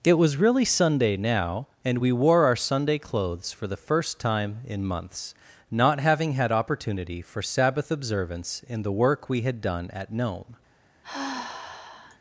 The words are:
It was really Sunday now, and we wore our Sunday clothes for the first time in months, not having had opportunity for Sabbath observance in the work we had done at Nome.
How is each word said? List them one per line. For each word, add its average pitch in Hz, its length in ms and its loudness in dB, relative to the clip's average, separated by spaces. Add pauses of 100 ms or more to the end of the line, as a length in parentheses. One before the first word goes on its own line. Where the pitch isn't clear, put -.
It 175 140 6
was 156 200 4
really 233 280 4
Sunday 135 500 4
now, 101 520 0 (180)
and 123 140 2
we 123 120 4
wore 147 360 6
our 123 100 4
Sunday 143 400 0
clothes 92 580 -4
for - 120 -8
the 98 100 -4
first - 420 -2
time 107 460 -2
in 104 180 -6
months, 90 520 -6 (360)
not 135 300 2
having 156 320 2
had 127 180 0
opportunity 98 720 -2
for 98 220 -10
Sabbath 135 500 0
observance 98 760 -6
in 113 160 -6
the 101 100 -2
work 123 360 0
we 123 140 0
had 120 180 -2
done 87 320 -4
at 98 180 -10
Nome. 110 460 -4 (1600)